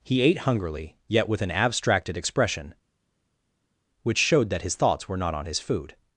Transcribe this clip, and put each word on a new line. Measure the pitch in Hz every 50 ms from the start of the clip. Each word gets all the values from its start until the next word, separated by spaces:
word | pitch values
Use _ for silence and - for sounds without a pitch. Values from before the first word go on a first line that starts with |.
| _
He | - 131 127
ate | 123 151 - 147
hungrily, | - 135 123 107 92 82 78 73 78 78 _ _ _
yet | _ 104 113 104 104
with | 110 101 104
an | 92
abstracted | 80 92 113 123 113 - - 123 101 92 - - 85
expression, | 90 - - _ 139 120 98 - - 73 71 - _ _ _ _ _ _ _ _ _ _ _ _ _ _ _ _ _ _ _ _ _ _ _ _ _
which | _ 120 110 -
showed | - - 165 151 120 101
that | 95 85
his | - 90 -
thoughts | - 147 117 80 - -
were | - 95
not | 92 92 85 80
on | 76 76
his | 85 76 -
food. | - - 127 87 - - - _ _ _ _